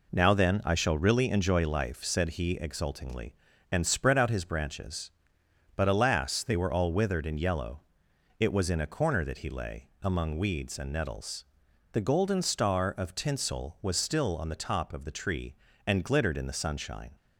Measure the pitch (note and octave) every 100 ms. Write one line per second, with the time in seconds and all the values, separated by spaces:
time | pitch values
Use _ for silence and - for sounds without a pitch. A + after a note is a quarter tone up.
0 | _ F2 F2+ G2+ F2+ G2+ - E2+ - D#2
1 | F#2 A#2+ B2+ G2+ F#2 F2 D#2+ D2+ B1+ C2
2 | - - E2 D#2+ F2 F2 E2 - D2 -
3 | C2+ B1 A1 _ _ _ _ F2+ E2 -
4 | C3 C3+ A#2 A2 E2+ E2 D2 - - D2+
5 | - _ _ _ _ _ _ - G2 G2
6 | B2+ G2 C2+ - - F#2 F2+ E2+ F2 E2+
7 | A2 E2+ D#2 D2+ F2+ E2 A#1 D2 _ _
8 | _ _ _ _ A2 G2 F2+ E2 D2+ -
9 | D#3 A2+ C#2 C2 D2+ B1+ A1+ A1 - _
10 | G2 F2+ D#2+ D#2 G2+ D#2 C2+ - C2+ D#2
11 | D2 G#1+ - - - _ _ _ _ A#2
12 | G2 D#3 G3 F#3+ E3+ - G#2+ F#2 F#2+ -
13 | F#2 - D3 C#3 - B1+ C#2 - G2 F2
14 | - D#3 B2 E2 D#2+ D#2+ - G2 D#2 C#2
15 | D2 - - D2 B1 - _ _ - G2
16 | E2+ C#3+ A2 C#2 C2+ - E2 D2 - G#1+
17 | A#1+ - _